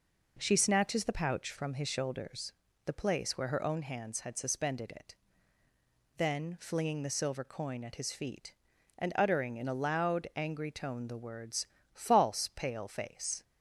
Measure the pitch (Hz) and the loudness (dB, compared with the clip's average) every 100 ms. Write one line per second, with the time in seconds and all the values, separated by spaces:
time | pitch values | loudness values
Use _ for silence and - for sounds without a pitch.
0 | _ _ _ - - 202 - 196 202 226 | _ _ _ -8 4 6 8 6 4 2
1 | - - 151 127 - - 143 135 143 - | 0 2 2 0 -4 -6 -4 -2 -2 0
2 | 131 123 - - - _ _ _ - - | -2 -2 -6 -8 -10 _ _ _ -6 -2
3 | 208 156 117 - 127 147 - 160 139 123 | 2 2 0 -2 0 2 2 0 -2 -6
4 | 110 - 123 - 131 - 151 127 110 - | -4 -6 -4 -4 -4 0 0 0 -6 -10
5 | - - _ _ _ _ _ _ _ _ | -16 -20 _ _ _ _ _ _ _ _
6 | _ - 160 143 160 175 - 165 160 151 | _ 0 2 2 -4 -8 -2 0 2 0
7 | 139 - 147 135 127 - 147 123 117 - | -2 0 0 -2 -6 -4 -4 -4 -6 -6
8 | 131 - 139 - - _ _ _ _ - | -6 -4 -6 -6 -14 _ _ _ _ -4
9 | 180 - 202 160 123 117 131 131 147 160 | -2 4 4 4 2 -2 -2 0 0 2
10 | 175 170 - - 156 156 151 - 143 120 | 2 0 -2 -4 -4 -2 -6 -4 -6 -4
11 | 120 120 117 113 113 - - _ _ - | -4 -6 -8 -10 -6 -4 -6 _ _ -14
12 | - 233 123 - - - 139 113 101 - | 6 8 8 2 -4 -2 -4 -4 -6 -6
13 | - - - - _ _ | -8 -6 -6 -6 _ _